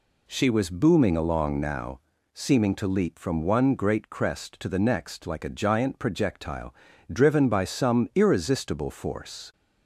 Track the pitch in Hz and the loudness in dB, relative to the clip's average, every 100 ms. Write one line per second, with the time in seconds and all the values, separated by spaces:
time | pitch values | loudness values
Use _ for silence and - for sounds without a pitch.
0 | _ _ _ - 135 110 87 90 156 170 | _ _ _ 0 2 2 0 2 4 6
1 | 113 82 82 82 76 71 73 69 62 65 | 4 2 2 0 0 -2 -4 -6 -8 -14
2 | _ _ _ - - 135 104 95 98 95 | _ _ _ -12 0 2 2 0 -2 -2
3 | 87 - 98 82 82 113 135 123 98 107 | -2 -4 -4 -2 0 2 2 2 0 -2
4 | - - 101 73 - - 92 90 110 98 | -4 -4 -4 -4 -12 -10 -6 0 0 0
5 | - - 90 80 73 65 104 110 131 - | -6 -14 -10 -8 -8 -4 0 0 -2 -4
6 | 120 80 98 - - 67 62 _ - - | -6 -2 -4 -4 -10 -10 -10 _ -20 -20
7 | - 95 147 147 135 104 92 - 131 120 | -12 4 4 6 4 2 0 0 2 2
8 | 113 185 208 117 80 135 - 76 69 - | 2 2 4 2 0 -4 -4 -6 -6 -6
9 | 85 52 - - - _ _ _ | -8 -8 -12 -16 -18 _ _ _